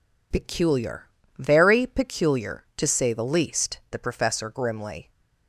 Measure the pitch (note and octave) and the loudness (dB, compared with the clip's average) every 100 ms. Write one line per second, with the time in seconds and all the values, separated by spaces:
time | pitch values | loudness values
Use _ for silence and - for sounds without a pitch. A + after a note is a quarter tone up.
0 | _ _ _ C#3 - - E3+ C3+ G#2+ - | _ _ _ -6 -4 -2 0 0 -4 -10
1 | - _ _ - C3 D3+ F#3 A#3 B3+ - | -18 _ _ -10 4 6 8 6 2 -2
2 | C4 - D#3+ C3+ G2+ D2 _ - D3+ - | -4 0 0 0 -4 -12 _ -4 -2 0
3 | B2+ A2+ A#2+ E3+ C#3 - - - _ A#2 | 0 0 0 0 0 -4 -6 -8 _ -8
4 | A#2+ - A2+ - A2 A#2+ A#2+ A2 G#2+ D#2+ | -8 -2 -2 -2 -8 -4 -4 -4 -10 -12
5 | - _ _ _ | -18 _ _ _